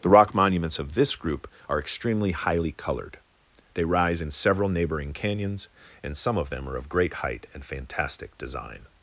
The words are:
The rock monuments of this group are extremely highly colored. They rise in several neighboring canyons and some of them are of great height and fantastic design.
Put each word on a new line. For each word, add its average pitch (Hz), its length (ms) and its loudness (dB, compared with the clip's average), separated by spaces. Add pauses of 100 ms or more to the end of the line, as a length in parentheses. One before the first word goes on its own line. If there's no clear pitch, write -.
The 90 80 2
rock 104 240 10
monuments 92 460 2
of 73 140 -8
this 139 220 2
group 76 320 -6 (200)
are 73 100 0
extremely 104 540 -2
highly 85 400 0
colored. 62 480 -6 (540)
They 87 100 -2
rise 87 380 2
in 78 100 -4
several 98 380 2
neighboring 80 420 -2
canyons 101 560 -4 (340)
and 73 140 -8
some 113 220 2
of 73 120 -2
them 67 200 -8
are 65 80 -6
of 64 100 -8
great 90 280 0
height - 380 -6
and - 120 -14
fantastic - 720 -8
design. 60 520 -12 (140)